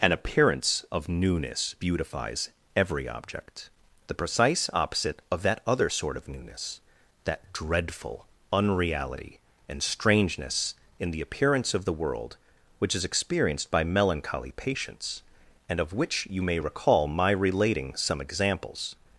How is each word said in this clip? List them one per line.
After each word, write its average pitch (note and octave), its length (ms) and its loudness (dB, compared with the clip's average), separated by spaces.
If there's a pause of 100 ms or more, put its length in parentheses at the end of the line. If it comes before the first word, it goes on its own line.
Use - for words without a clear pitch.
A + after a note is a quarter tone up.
"An F#2 80 6
appearance E2+ 800 2
of D#2 180 -2
newness E2+ 720 0
beautifies D2+ 680 -2 (260)
every D2+ 320 2
object," - 600 -12 (380)
the - 80 -6
precise A#2+ 580 2
opposite D#2 560 -2
of F2+ 140 -2
that G2+ 240 0
other A#2+ 220 2
sort C#2+ 280 -4
of - 120 -12
newness, - 500 -12 (460)
that - 280 -6
dreadful E2+ 760 -4 (240)
unreality F2 880 0 (280)
and C#2+ 140 -6
strangeness G2 920 2 (280)
in F2 100 -2
the D#2+ 100 -4
appearance C3+ 540 0
of F#2+ 100 0
the F#2 80 0
world, C2 440 -4 (400)
which G2+ 180 0
is F2+ 100 -2
experienced G2+ 680 0
by D#2+ 140 4
melancholy E2 680 0
patients, - 680 -8 (440)
and E2+ 140 0
of E2 140 -2
which - 320 -2
you F#2+ 160 -2
may F2 160 2
recall D#2+ 500 4
my F2 240 2
relating F#2+ 640 2
some - 260 -2
examples. F2+ 760 -2 (220)